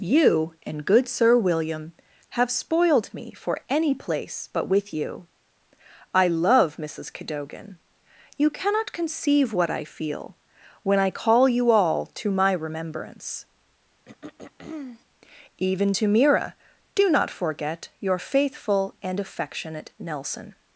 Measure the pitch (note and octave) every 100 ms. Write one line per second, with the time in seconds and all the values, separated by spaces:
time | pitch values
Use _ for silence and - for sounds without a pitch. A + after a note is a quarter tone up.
0 | F3 D4 C#4 E3 D#3+ - - D3+ D3 A3
1 | B3 - A3+ A#3+ F#3+ E3 D#3+ D#3 D#3 _
2 | _ _ _ - A#3+ - - E4 F4 C#4
3 | - - - - - - - D4 D#4+ C4+
4 | - D3+ - - - F3 E3 F#3+ G3 D#3
5 | C3 G2+ E3+ _ _ _ _ _ - -
6 | - F#3 F#3 E3 F3 B3+ E3 - D3+ -
7 | D3 - D#3 D3 C#3+ E2+ - F3 _ _
8 | _ _ - - D4+ - G4 G#4+ A4 -
9 | E4 - C#4+ C#4+ B3+ G3+ E3 D3 D3+ -
10 | D#3 C#3+ - - _ _ - - F#3+ G3
11 | F#3+ - - A#3 C4 B3 A#3+ A3 F3 D3+
12 | D3+ - G#3 F#3+ F#3+ F#3 D#3 D#3+ E3 D#3
13 | - - - - - _ _ _ _ _
14 | - - D4+ _ C#4+ _ - D#4 C4 A#3
15 | _ _ - - - _ F#3+ F#3 G3+ G3
16 | G#3 G#3 D4 F#3+ D2+ _ _ _ _ -
17 | G4 C4+ - - E3+ D3 D3 E3 - _
18 | F#3+ F3+ - C4+ C#4+ C4+ - G3 G3 _
19 | F#3 F#3 G3 - D3 - D#3+ D#3 - _
20 | E3+ D3 C#3 - - - _